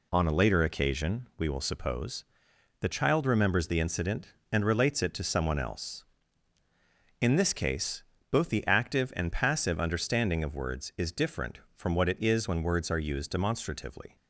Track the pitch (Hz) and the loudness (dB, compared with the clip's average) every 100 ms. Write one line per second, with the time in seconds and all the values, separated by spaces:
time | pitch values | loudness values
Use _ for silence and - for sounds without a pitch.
0 | _ 90 82 78 104 90 78 - 69 67 | _ 2 4 6 6 6 2 2 0 2
1 | 78 113 123 - 78 69 - 71 67 62 | -2 -2 -6 -4 -2 -2 -4 -4 -4 -4
2 | 76 - - _ _ _ _ _ - - | -6 -10 -16 _ _ _ _ _ -6 -2
3 | 143 156 135 110 101 90 78 85 80 - | 0 2 2 4 4 2 2 0 0 -2
4 | 87 113 - _ _ 110 104 110 139 - | -2 -4 -8 _ _ 0 2 2 2 0
5 | 87 - 90 92 80 73 58 50 - - | -4 -4 -2 0 0 0 -2 -6 -12 -14
6 | _ _ _ _ _ _ _ _ _ _ | _ _ _ _ _ _ _ _ _ _
7 | _ _ 120 147 190 - 67 67 - - | _ _ 2 4 2 0 -2 -2 -6 -8
8 | _ _ _ 135 170 107 - 101 117 135 | _ _ _ 0 2 -2 2 2 2 -2
9 | 131 - 85 - 131 151 - 82 82 85 | -2 -2 -2 0 -2 0 -2 0 -2 -2
10 | - 120 110 82 76 71 65 65 - - | -2 0 0 0 -2 -4 -6 -6 -10 -6
11 | 82 - 156 - 60 - - _ 95 87 | -6 -2 -4 -2 -8 -10 -20 _ 0 2
12 | 90 95 113 113 107 82 82 85 80 82 | 2 2 2 2 0 -2 2 0 0 -2
13 | 76 71 71 90 98 - - 73 60 - | 0 -4 -2 -2 -2 -2 -6 -8 -10 -12
14 | - _ | -18 _